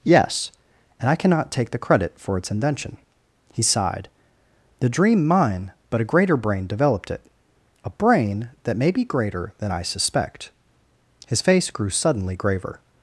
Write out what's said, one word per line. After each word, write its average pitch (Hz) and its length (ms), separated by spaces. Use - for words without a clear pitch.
"Yes. - 480
And 120 80
I 160 80
cannot 170 340
take 120 200
the 123 80
credit 98 400
for 98 180
its - 140
invention." 127 480
He 117 100
sighed. 98 460
"The 127 100
dream 180 380
mine, 110 460
but 113 100
a 113 40
greater 170 320
brain 101 300
developed 110 440
it - 140
a - 60
brain 120 600
that 120 120
may 139 140
be 240 140
greater 104 540
than 104 120
I 87 120
suspect." - 680
His - 140
face 185 300
grew 101 200
suddenly 95 460
graver. 95 440